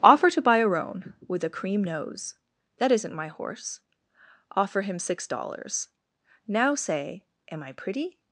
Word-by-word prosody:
Offer 350 +5 +11
to 330 -2 +2
buy 240 -4 +7
a 225 -1 +5
roan 185 +1 -2
with 180 -1 -3
a 165 - 0
cream 195 +4 -1
nose. 165 -5 -5 0.4
That 255 - +3
isn't 230 -4 +3
my 155 0 -6
horse. 155 - -8 0.7
Offer 195 0 +2
him 190 -3 -5
six 180 0 -3
dollars. - - -4 0.6
Now 245 +7 +3
say, 170 - -3 0.3
am 160 -2 -9
I 135 - -12
pretty?" 305 - -6
195 Hz, 160 wpm, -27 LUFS, 170-245 Hz, 0.7 s, Offer